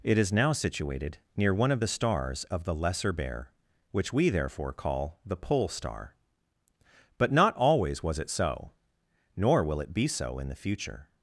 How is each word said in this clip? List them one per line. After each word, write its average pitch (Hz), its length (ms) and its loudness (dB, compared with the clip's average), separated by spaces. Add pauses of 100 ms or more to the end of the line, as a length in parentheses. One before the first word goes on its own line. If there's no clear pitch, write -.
It 113 140 4
is 104 160 2
now 123 180 4
situated 73 680 -4 (180)
near 101 160 4
one 117 180 4
of 120 120 2
the 113 80 0
stars 67 560 -2
of 87 180 -4
the 85 120 -2
Lesser 87 380 0
Bear, 64 380 -6 (400)
which - 220 0
we 160 160 4
therefore 69 440 -2
call 71 540 -4
the 101 100 -4
Pole 127 300 0
star; - 480 -8 (1000)
but 139 160 2
not 190 240 6
always 120 440 2
was 80 180 -2
it 78 120 -6
so, - 400 -2 (640)
nor 110 300 2
will 76 160 -2
it 73 120 -8
be 113 140 0
so 65 320 -4
in 67 100 -6
the 67 60 -6
future. 73 540 -8 (140)